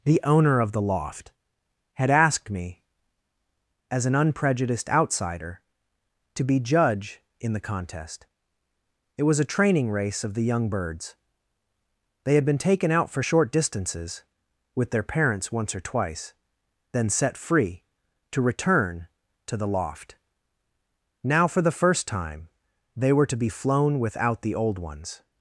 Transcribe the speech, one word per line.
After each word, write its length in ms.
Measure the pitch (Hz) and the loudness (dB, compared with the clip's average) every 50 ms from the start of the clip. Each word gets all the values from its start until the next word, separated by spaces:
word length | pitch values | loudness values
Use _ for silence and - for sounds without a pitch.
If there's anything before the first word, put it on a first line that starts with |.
| _ | _
The 160 | 147 156 - - | 4 2 2 4
owner 360 | 139 151 160 156 147 135 123 | 4 4 6 6 6 4 4
of 120 | 117 107 | 2 0
the 100 | 104 107 | 0 -2
loft 500 | 101 101 95 85 73 69 - - - - _ _ _ _ _ _ _ _ _ _ _ _ _ | 0 0 0 -2 -4 -8 -12 -14 -20 -20 _ _ _ _ _ _ _ _ _ _ _ _ _
had 160 | - 135 131 | -2 2 4
asked 400 | 139 151 160 156 - - _ - | 6 6 6 4 2 -2 _ -6
me, 320 | 101 90 87 90 87 _ _ _ _ _ _ _ _ _ _ _ _ _ _ _ _ _ _ _ _ _ _ _ | -6 -6 -6 -8 -12 _ _ _ _ _ _ _ _ _ _ _ _ _ _ _ _ _ _ _ _ _ _ _
as 160 | 127 131 120 | -4 -2 0
an 80 | 127 131 | 2 2
unprejudiced 720 | 139 151 160 139 - - 139 131 123 131 120 123 110 - - | 4 4 2 2 2 0 0 2 2 0 -2 -2 -4 -2 0
outsider, 720 | - 151 160 - - - 98 87 87 85 80 85 90 - _ _ _ _ _ _ _ _ _ _ _ _ _ _ _ | 2 2 2 2 0 -4 -2 -4 -4 -6 -8 -10 -12 -14 _ _ _ _ _ _ _ _ _ _ _ _ _ _ _
to 100 | - 139 | -4 0
be 160 | 127 135 135 | 2 2 2
judge 640 | 120 117 147 165 165 127 107 101 101 - - _ _ _ _ _ | 2 2 4 4 4 4 2 0 -4 -10 -16 _ _ _ _ _
in 140 | - 117 107 | -4 -4 -4
the 60 | 104 | -4
contest. 680 | - - 107 95 90 - - 82 80 80 - - - _ _ _ _ _ _ _ _ _ _ _ _ _ _ _ _ _ _ - | -4 -4 -4 -4 -6 -8 -10 -12 -12 -12 -16 -18 -20 _ _ _ _ _ _ _ _ _ _ _ _ _ _ _ _ _ _ 0
It 40 | 147 | 2
was 160 | 151 156 143 | 2 4 2
a 140 | 151 - - | 0 0 2
training 380 | - 202 202 185 156 127 110 | 2 4 4 4 2 2 0
race 320 | 104 101 101 101 101 - - | 0 -2 -2 -2 -4 -4 -6
of 100 | 107 98 | -4 -2
the 80 | 117 | 0
young 280 | 113 117 120 117 117 107 | 0 0 2 0 0 0
birds. 460 | 104 98 90 82 82 82 - - - _ _ _ _ _ _ _ _ _ _ _ _ _ _ _ _ _ _ _ _ _ _ | -2 -2 -4 -4 -6 -8 -12 -16 -16 _ _ _ _ _ _ _ _ _ _ _ _ _ _ _ _ _ _ _ _ _ _
They 100 | 127 143 | 2 2
had 120 | 147 135 | 4 4
been 120 | 147 147 | 2 0
taken 320 | 135 - 185 196 185 - 160 | 0 2 2 2 2 2 2
out 220 | 160 170 - - | 2 2 0 0
for 100 | - 139 | -4 -4
short 320 | 123 - 170 165 151 113 | -2 2 2 2 2 4
distances 720 | - 160 156 - - 107 92 - - 85 85 82 - - _ _ _ _ _ _ _ _ _ _ _ | 2 0 0 0 -4 -4 -6 -6 -6 -8 -8 -10 -12 -14 _ _ _ _ _ _ _ _ _ _ _
with 180 | 127 123 - | -2 -2 0
their 120 | - 113 101 | 0 -2 -2
parents 480 | - - 160 156 131 107 98 - - | -2 -2 0 0 2 0 -2 -6 -6
once 240 | 113 117 107 - - | -4 -4 -4 -4 -6
or 60 | 95 | -8
twice, 520 | - - - 120 101 85 78 - - - _ _ _ _ _ _ _ _ _ _ _ _ - | -10 -4 -4 -4 -4 -4 -6 -12 -14 -18 _ _ _ _ _ _ _ _ _ _ _ _ -2
then 160 | 123 113 104 | -2 0 0
set 260 | - - 143 127 - | 0 0 -2 -2 -4
free 480 | - - - 170 160 113 87 92 - _ _ _ _ _ _ _ _ _ _ | -8 -4 0 2 2 2 0 -4 -12 _ _ _ _ _ _ _ _ _ _
to 100 | - 135 | -2 0
return 680 | 123 123 113 - - 185 190 156 107 90 85 85 85 - _ _ _ _ _ _ _ | 0 0 0 0 0 2 2 2 0 -2 -6 -10 -14 -16 _ _ _ _ _ _ _
to 100 | - 123 | -10 -6
the 100 | 104 107 | -4 -4
loft. 480 | 101 101 92 90 76 71 - - - - _ _ _ _ _ _ _ _ _ _ _ _ _ _ _ _ _ _ _ _ _ - | -2 -2 -2 -4 -4 -8 -14 -20 -20 -20 _ _ _ _ _ _ _ _ _ _ _ _ _ _ _ _ _ _ _ _ _ -2
Now 200 | 127 147 160 175 | 0 2 4 2
for 160 | 160 - 185 | 2 2 2
the 140 | 165 165 143 | 0 0 0
first 340 | - 175 180 180 - - | 2 2 2 2 0 -4
time 420 | - 110 95 85 78 76 78 80 - _ _ _ _ _ _ _ _ _ | -6 -6 -6 -6 -6 -10 -12 -16 -20 _ _ _ _ _ _ _ _ _
they 180 | 113 127 135 143 | -2 2 2 4
were 140 | 143 147 | 4 2
to 100 | - 135 | 2 0
be 120 | 117 120 110 | -2 -2 -4
flown 500 | - - - 131 139 139 147 147 147 135 | -4 -4 -2 0 2 2 2 2 0 0
without 440 | 117 107 - - 117 120 117 - - | -2 -4 -2 -2 -2 -2 -2 -2 -4
the 100 | 110 95 | -4 -2
old 240 | 110 110 110 104 | 0 -2 -2 -2
ones. 460 | 92 87 78 73 73 80 - - - _ _ _ _ | -4 -8 -10 -10 -12 -14 -16 -16 -18 _ _ _ _